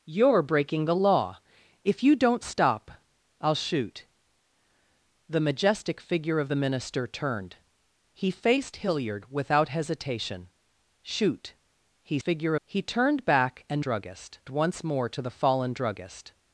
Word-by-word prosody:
"You're 215 - +5
breaking 155 +1 +1
the 170 +2 +2
law. 195 +1 +3 0.4
If 205 - +1
you 285 +4 +8
don't 245 -4 +3
stop - - +1 0.5
I'll 155 +1 +2
shoot!" 150 - -3 1.2
The 160 0 +1
majestic 165 - +1
figure 165 -2 -1
of 145 -1 -2
the 145 - -2
minister 135 -2 -2
turned. 115 - -5 0.6
He 190 -1 -1
faced 235 +8 +1
Hilliard 125 - -3
without 145 +2 +2
hesitation. 125 - -5 0.5
"Shoot," - - -1 0.5
he 145 - -3
figure. 160 +1 -1
He 195 -1 -3
turned 260 +3 +1
back 125 0 +3
and 145 0 -2
druggist 105 -9 -6
once 160 +6 -1
more 140 -7 -1
to 140 - -7
the 125 -2 -6
fallen 130 -1 +1
druggist. 105 -8 -7
150 Hz, 130 wpm, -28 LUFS, 130-175 Hz, 1.2 s, you